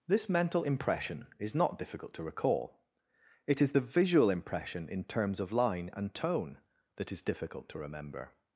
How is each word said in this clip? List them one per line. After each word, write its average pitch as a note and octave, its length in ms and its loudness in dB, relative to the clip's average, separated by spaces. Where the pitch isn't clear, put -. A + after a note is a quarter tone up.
This G#3+ 200 2
mental F3 360 2
impression G2+ 640 0
is G#2+ 160 -4
not D#3+ 240 2
difficult - 360 -8
to E2 100 -8
recall; F2 540 0
it D3 140 2
is C#3 140 4
the C#3+ 80 6
visual D#3 500 6
impression F2 580 -4
in F#2+ 140 -4
terms G2 380 0
of F#2+ 120 -4
line G2 400 0
and G2+ 220 -4
tone A2+ 460 -2
that - 120 -4
is F#2 100 -6
difficult - 500 -6
to D#2+ 100 -10
remember. D2 560 -10